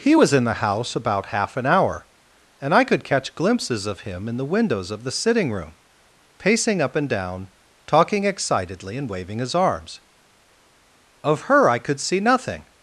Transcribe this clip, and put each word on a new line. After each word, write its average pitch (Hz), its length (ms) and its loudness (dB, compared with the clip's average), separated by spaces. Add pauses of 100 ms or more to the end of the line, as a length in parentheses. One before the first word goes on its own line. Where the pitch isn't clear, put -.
"He 294 140 6
was 285 200 6
in 127 120 4
the 117 180 -2
house 107 320 -2
about 110 400 -2
half 101 220 -2
an 123 100 -4
hour, 139 400 2 (540)
and 139 120 -2
I 170 120 6
could - 180 0
catch - 320 -2
glimpses 151 500 -2
of 104 220 -8
him 98 220 -8
in 117 80 -4
the 139 180 -4
windows 110 380 0
of 107 100 -10
the 127 80 -6
sitting 220 400 0
room, 80 260 -8 (640)
pacing 214 420 2
up 131 140 0
and 147 140 -2
down, 92 420 -4 (340)
talking 165 380 2
excitedly 101 720 -4
and 139 140 -6
waving 95 300 -6
his 127 160 -4
arms. 110 420 -2 (1300)
Of 147 260 0
her 262 180 6
I 120 100 2
could 139 200 -4
see 190 220 -2
nothing. 226 480 -2 (140)